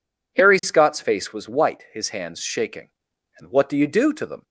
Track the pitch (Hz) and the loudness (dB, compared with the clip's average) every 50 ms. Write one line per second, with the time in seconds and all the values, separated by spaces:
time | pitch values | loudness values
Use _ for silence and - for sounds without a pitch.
0 | _ _ _ _ _ _ _ - 185 202 196 190 - - - 160 151 151 147 - | _ _ _ _ _ _ _ 4 6 6 6 4 0 0 4 4 4 4 2 -2
1 | - 123 110 92 - - - 107 98 - 113 143 156 127 - _ - _ _ 110 | -2 -2 -2 -2 -4 -8 -12 -12 -12 -6 -2 0 0 0 -2 _ -20 _ _ -10
2 | 104 - - 101 87 85 85 - - - - 127 113 101 - 82 62 _ _ _ | -8 -8 -8 -8 -10 -10 -10 -12 -10 -8 -4 -6 -6 -6 -8 -18 -20 _ _ _
3 | _ _ _ _ _ _ _ _ 80 80 117 139 139 - 147 143 147 147 - 208 | _ _ _ _ _ _ _ _ -20 0 2 2 2 2 0 -2 -2 0 0 0
4 | 269 311 - - 123 82 73 - _ _ | 0 0 -2 -4 -10 -10 -10 -16 _ _